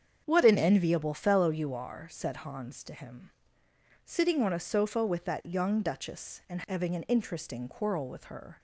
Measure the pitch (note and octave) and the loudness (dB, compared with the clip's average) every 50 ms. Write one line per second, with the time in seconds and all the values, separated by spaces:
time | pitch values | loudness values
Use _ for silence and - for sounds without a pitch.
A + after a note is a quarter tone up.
0 | _ _ _ _ _ - D#4 F4 C#4+ A3+ G#3 C#3+ D3 F3+ G3+ G3 E3+ E3 E3+ D#3+ | _ _ _ _ _ 4 4 8 8 8 8 8 6 6 6 6 6 4 2 2
1 | D3 D3+ D3 - - G#3 G3+ G3 F3+ E3 D#3 D#3 D#3 C#3+ B2+ A#2+ B2+ - - - | 0 -4 -6 0 2 4 6 6 4 4 2 0 -2 -4 -4 -6 -8 -8 -10 -12
2 | - E3 - - - D3 B2+ C3 - D3+ C3+ C3+ B2+ C3 C3+ - - - D3+ - | -14 -14 -12 -6 -6 -6 -6 -6 -10 -10 -10 -10 -10 -10 -12 -14 -14 -14 -14 -12
3 | C#3+ A#2+ B2+ B2 F#3+ - _ _ _ _ _ _ _ _ _ _ _ _ _ _ | -14 -14 -14 -16 -18 -20 _ _ _ _ _ _ _ _ _ _ _ _ _ _
4 | _ - - - E4+ F4 E4 D4+ A#3 F#3+ F3 E3+ - - - G#3 G#3 G#3+ - A#3 | _ -6 -2 0 0 2 2 2 2 2 0 -2 -4 0 2 2 2 2 0 -2
5 | A3+ G3+ F3 E3+ - F#3 D#3 A#2 _ F3 E3+ F3+ F3+ G3 G#3 A3 F#3 F3 C3+ - | 0 0 0 -2 -2 -4 -4 -4 _ -4 -2 -2 0 0 0 0 0 -2 -4 -4
6 | - - - - - - - - _ _ F3 F3+ - - F#3+ F3 F3+ E3+ F3+ E3 | -8 -12 -12 -12 -14 -16 -16 -18 _ _ -10 -10 -6 -4 -4 -2 -2 -2 -2 -4
7 | - - B3 A#3+ - - F3+ D#3 - - - A#2+ B2 B2+ - - G#3 G#3+ G3 D#3+ | -2 0 0 0 0 -2 -8 -8 -8 -8 -8 -8 -8 -10 -6 -4 -4 -2 -2 -2
8 | C3+ B2+ - - - - - - - - D#3 _ | -4 -6 -10 -14 -14 -14 -14 -14 -14 -16 -18 _